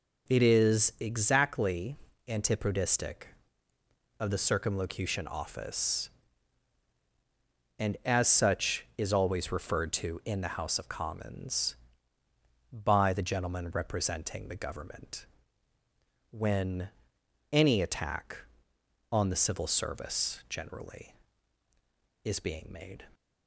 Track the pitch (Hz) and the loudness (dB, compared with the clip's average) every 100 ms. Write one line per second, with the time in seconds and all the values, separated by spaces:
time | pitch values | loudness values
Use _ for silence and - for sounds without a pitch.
0 | _ _ _ 127 120 113 110 110 - - | _ _ _ 6 8 10 8 6 2 -2
1 | 113 117 107 135 143 - 101 87 101 143 | -4 -2 4 4 4 2 0 0 -4 -8
2 | - _ - 110 - 110 104 98 87 - | -16 _ -4 -2 0 2 2 0 0 0
3 | - - - - _ _ _ _ _ _ | -2 -8 -18 -20 _ _ _ _ _ _
4 | _ _ 104 98 - 101 110 98 92 - | _ _ -2 0 2 2 2 -2 -4 -4
5 | 90 - 82 78 - - 53 - - - | -4 -4 -4 -6 -8 -8 -8 -4 -2 -4
6 | - _ _ _ _ _ _ _ _ _ | -6 _ _ _ _ _ _ _ _ _
7 | _ _ _ _ _ _ _ - 107 98 | _ _ _ _ _ _ _ -4 -2 -2
8 | - 123 117 - 107 92 - - - - | 2 2 4 4 4 2 0 -4 -8 -4
9 | 101 98 95 92 - 92 - 80 80 - | 2 4 4 0 -2 -6 -2 -2 0 -2
10 | 87 85 - 98 87 - 78 - - - | -4 -6 -4 -4 -4 -4 -4 -6 -6 -6
11 | 80 87 - - - - - - - _ | -6 -6 -12 -12 -6 -4 -4 -6 -20 _
12 | _ _ _ _ _ _ _ 113 104 101 | _ _ _ _ _ _ _ -4 4 6
13 | 98 95 92 95 90 90 85 87 87 92 | 6 2 -2 -2 -2 -4 -4 -4 -4 -4
14 | - 82 80 101 95 90 71 73 73 - | -4 -4 -8 -10 -10 -8 -8 -8 -12 -14
15 | - - - _ _ _ _ _ _ _ | -14 -16 -16 _ _ _ _ _ _ _
16 | _ _ _ 113 107 101 95 90 92 _ | _ _ _ -2 0 2 0 -4 -6 _
17 | _ _ _ _ _ 147 156 110 85 - | _ _ _ _ _ 4 6 4 2 -2
18 | 73 76 - - - _ _ _ _ _ | -4 -6 -10 -16 -16 _ _ _ _ _
19 | _ 110 98 92 - 92 90 - - 71 | _ 2 2 2 0 0 -2 -2 -2 -6
20 | - - - - - - 82 - - - | -6 -4 -4 -6 -10 -10 -10 -12 -12 -14
21 | - _ _ _ _ _ _ _ _ _ | -18 _ _ _ _ _ _ _ _ _
22 | _ _ 110 98 90 80 - 82 95 - | _ _ -6 -4 -4 -6 -12 -14 -14 -16
23 | - _ _ _ | -18 _ _ _